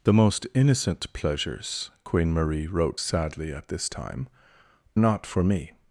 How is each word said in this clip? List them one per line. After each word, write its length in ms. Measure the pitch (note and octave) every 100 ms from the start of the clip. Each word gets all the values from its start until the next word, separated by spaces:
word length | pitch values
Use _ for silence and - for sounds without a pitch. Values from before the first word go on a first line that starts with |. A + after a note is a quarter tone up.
"The 100 | -
most 340 | G#2+ G#2+ - -
innocent 580 | B2+ C#3 C3 - E2 -
pleasures," 760 | - D#2+ D2 - B1 - - - _
Queen 300 | - F2 E2
Marie 320 | E2 D#2 D#2
wrote 360 | D#2 E2 D#2+ -
sadly 540 | - F2 D#2 - D#2
at 160 | C#2+ -
this 200 | F2 -
time, 400 | - B1+ - C3 _ _ _ _ _ _ G#2+
"not 300 | A2+ G#2 -
for 160 | -
me." 300 | F2+ G2 C2+ _ _